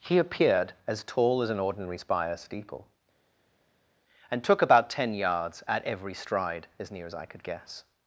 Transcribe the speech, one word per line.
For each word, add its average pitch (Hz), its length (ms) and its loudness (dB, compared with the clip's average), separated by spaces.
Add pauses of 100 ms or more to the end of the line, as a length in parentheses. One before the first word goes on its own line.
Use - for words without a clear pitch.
He 175 140 2
appeared 147 560 2 (140)
as 107 160 -4
tall 123 400 2
as 113 80 -2
an 104 80 -2
ordinary 95 400 -4
spire 85 400 -2
steeple, - 500 -12 (1400)
and 123 160 -4
took 196 160 4
about 120 300 6
ten 117 240 -2
yards 87 520 -2
at 110 180 -2
every 98 280 -6
stride, 87 540 -4 (120)
as 95 120 -10
near 90 160 -10
as 85 80 -12
I 78 100 -10
could - 180 -18
guess. - 420 -10 (220)